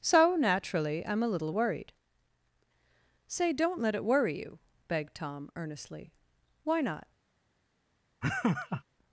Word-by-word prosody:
So, 335 +1 +8
naturally, 180 - +1
I'm 210 +1 0
a 235 - +2
little 160 -7 -2
worried." 230 +5 -1 1.4
"Say, 350 -2 +1
don't 330 +1 +1
let 220 -1 +2
it 205 - -2
worry 265 +6 +3
you," - - -11 0.3
begged 155 -3 -2
Tom, 145 -2 -8
earnestly. 145 - -9 0.5
"Why 320 +1 +2
not?" 285 - -3
210 Hz, 110 wpm, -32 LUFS, -, 1.4 s, So